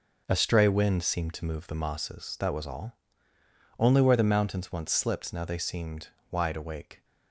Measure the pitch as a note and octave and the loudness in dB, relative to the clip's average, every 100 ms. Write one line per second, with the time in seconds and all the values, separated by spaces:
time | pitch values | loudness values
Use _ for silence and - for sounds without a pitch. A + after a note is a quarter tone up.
0 | _ _ - F#2+ - A2+ G#2 G2 G#2 F#2 | _ _ -2 -2 4 6 6 4 2 2
1 | - - E2 - D#2+ D#2+ - D#2 D#2 D2 | 0 -4 -4 -4 -4 -4 -6 -4 -4 -4
2 | - - - - F#2+ D2 D2 C2+ G#2+ _ | -10 -12 -12 -4 -2 -2 -6 -8 -10 _
3 | _ _ _ _ _ _ _ - A#2+ C3+ | _ _ _ _ _ _ _ 2 4 6
4 | C3 A#2+ G#2+ G#2 G#2 F#2+ F2+ F2 D#2+ - | 6 6 4 4 0 -4 -6 -8 -2 -2
5 | A#2+ F#2+ - F2 E2+ F2 - F2 E2 D#2+ | -2 -4 -6 -6 -4 -4 -4 -6 -6 -8
6 | - _ _ F2 E2 D#2 D#2 D#2 - - | -12 _ _ -2 -2 -2 -6 -10 -12 -20
7 | _ _ _ | _ _ _